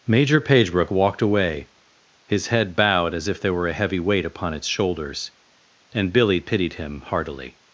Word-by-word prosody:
Major 140 +6 +4
Pagebrook 105 - +3
walked 100 +2 +1
away, 100 -9 0 0.6
his 105 -2 -1
head 110 -7 0
bowed 90 -5 +3
as 85 +2 -5
if 100 - -3
there 95 -2 -1
were 90 0 -1
a 85 - -3
heavy 95 -2 -2
weight 95 -1 0
upon 85 -1 -6
its 75 - -6
shoulders, 80 -7 -3 0.6
and 95 -2 -1
Billy 105 -8 +4
pitied 90 -5 -2
him 75 -3 -10
heartily. 65 -3 -7
95 Hz, 170 wpm, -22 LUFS, 85-105 Hz, 0.6 s, Major